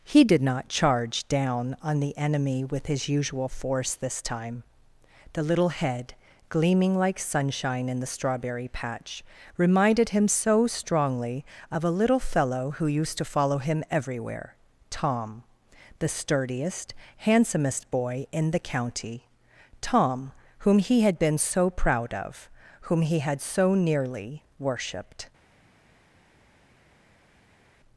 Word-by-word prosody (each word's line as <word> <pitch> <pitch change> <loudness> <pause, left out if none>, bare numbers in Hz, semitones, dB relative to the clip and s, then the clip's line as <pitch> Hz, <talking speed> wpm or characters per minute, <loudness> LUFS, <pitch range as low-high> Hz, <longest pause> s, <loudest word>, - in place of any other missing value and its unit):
He 295 0 +9
did 175 - +5
not 135 0 -1
charge 120 -7 +1
down 130 -2 -1
on 150 -2 -1
the 145 0 -3
enemy 140 -3 0
with 135 +1 -6
his 145 -4 -2
usual 140 -2 -1
force 130 0 -3
this 130 -2 -5
time. 115 0 -7 0.7
The 160 - -2
little 170 +3 +3
head, 125 -4 -4 0.3
gleaming 185 +3 +3
like 190 +1 +1
sunshine 135 -3 -2
in 125 0 -3
the 130 - -6
strawberry 125 -2 -4
patch, 120 -2 -9 0.3
reminded 200 +6 +5
him 210 +1 +3
so 220 +3 +4
strongly 135 - -2 0.3
of 165 +1 -3
a 175 - +2
little 230 +9 +3
fellow 135 - -1
who 155 +1 -2
used 150 +1 -1
to 165 - -2
follow 140 -1 +1
him 155 +2 -2
everywhere, 130 -8 -5 0.3
Tom, 115 0 -4 0.6
the 160 - -1
sturdiest, 135 +5 -3 0.3
handsomest 210 - +2
boy 125 +1 -3
in 160 +1 0
the 175 - +1
county, 120 -4 -6 0.6
Tom, 130 +1 +1 0.3
whom 205 0 +6
he 235 +5 +4
had 205 -6 +4
been 155 -2 +2
so 180 +4 +3
proud 140 -10 -1
of, - - -9 0.3
whom 170 -2 0
he 160 +1 +1
had 145 -2 -3
so 190 0 +2
nearly 140 - -1 0.2
worshipped. 135 -3 -6
145 Hz, 130 wpm, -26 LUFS, 130-170 Hz, 0.7 s, He